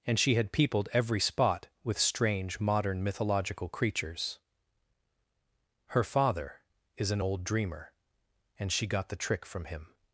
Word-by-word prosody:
And 115 -3 +2
she 130 -4 +6
had 115 -3 +1
peopled 110 -10 +2
every 115 -3 +2
spot 90 - +2 0.2
with - - -3
strange 100 -4 +2
modern 105 -3 +1
mythological 100 -2 -1
creatures. 85 -7 -2 1.5
Her - - +3
father 135 -2 0 0.4
is 105 -1 0
an 100 -1 0
old 95 -1 -2
dreamer, 100 -6 -3 0.7
and 95 -2 -4
she 110 - +2
got 95 -2 -2
the - - -6
trick - - -2
from 90 -5 -9
him. 80 -1 -11
100 Hz, 140 wpm, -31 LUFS, 95-110 Hz, 1.5 s, she